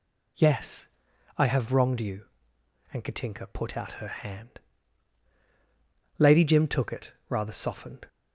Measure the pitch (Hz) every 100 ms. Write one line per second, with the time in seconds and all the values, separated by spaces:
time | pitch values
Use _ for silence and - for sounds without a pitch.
0 | _ _ _ - 156 131 - - - _
1 | _ _ _ - 135 131 113 131 127 123
2 | 104 98 - _ _ _ _ _ _ 123
3 | - - 117 104 98 - 113 117 104 -
4 | 107 - 104 98 113 - _ _ _ _
5 | _ _ _ _ _ _ _ _ _ _
6 | _ - 147 151 151 156 156 - 120 110
7 | - _ _ 120 107 - - - - 127
8 | - _ _